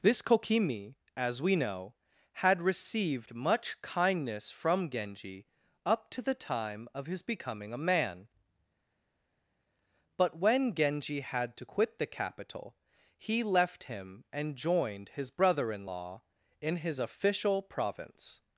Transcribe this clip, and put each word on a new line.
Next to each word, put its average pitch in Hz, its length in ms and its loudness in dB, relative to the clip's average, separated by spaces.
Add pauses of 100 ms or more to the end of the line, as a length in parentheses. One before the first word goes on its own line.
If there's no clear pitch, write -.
This 233 200 6
Kokimi, 160 720 2 (200)
as 123 280 0
we 190 120 4
know, 101 380 -2 (520)
had 185 140 6
received 170 760 0
much 147 480 0
kindness 165 680 0
from 175 400 0
Genji 101 560 -8 (400)
up 202 240 0
to - 140 -6
the 269 100 0
time 113 600 -4
of 135 140 -8
his 180 140 -4
becoming 110 520 -6
a 135 120 -6
man; 117 440 0 (1900)
but 180 200 4
when 226 380 4
Genji 147 460 0
had 123 340 -4
to - 100 -12
quit - 360 0
the 156 80 0
capital - 680 -8 (400)
he 233 280 -2
left 180 500 2
him 95 400 -10
and 147 220 -4
joined 123 540 0
his 131 200 -6
brother 147 420 2
in 101 140 -6
law 90 380 -8 (400)
in 160 160 0
his 156 200 -2
official 196 640 2
province. - 800 -6 (180)